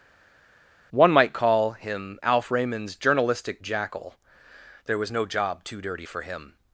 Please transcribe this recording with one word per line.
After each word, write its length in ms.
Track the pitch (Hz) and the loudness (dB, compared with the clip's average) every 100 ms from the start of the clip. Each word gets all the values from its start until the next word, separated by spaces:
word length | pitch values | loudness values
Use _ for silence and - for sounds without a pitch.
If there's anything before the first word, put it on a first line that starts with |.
| _ _ _ _ _ _ _ _ _ | _ _ _ _ _ _ _ _ _
One 220 | 120 170 | 6 8
might 200 | 151 120 | 8 4
call 380 | - 117 113 110 | 2 4 4 2
him 460 | 117 107 101 98 101 | -2 -8 -8 -8 -6
Alf 300 | 120 123 - | 0 0 2
Raymond's 460 | 123 123 113 104 - | -2 -2 -4 -8 -2
journalistic 680 | 131 143 120 120 - 98 | 2 2 2 -2 -6 -10
jackal; 540 | 101 107 107 - - _ _ _ - - - - - | -6 -6 -6 -10 -14 _ _ _ -20 -20 -20 -16 -4
there 120 | 107 | -2
was 140 | 104 | -2
no 160 | 117 107 | -4 -4
job 380 | 104 98 90 | -2 -4 -6
too 160 | - 107 | -12 -10
dirty 260 | 95 87 | -10 -10
for 160 | 85 87 | -10 -12
him. 360 | 82 87 73 _ _ | -10 -12 -14 _ _